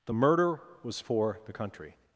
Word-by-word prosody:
The 120 Hz, -, -3 dB
murder 155 Hz, +8 st, +5 dB, 0.2 s
was 115 Hz, -2 st, -6 dB
for 110 Hz, -2 st, 0 dB
the -, -, -14 dB
country. 105 Hz, -3 st, -10 dB
115 Hz, 165 wpm, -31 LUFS, 110-150 Hz, 0.2 s, murder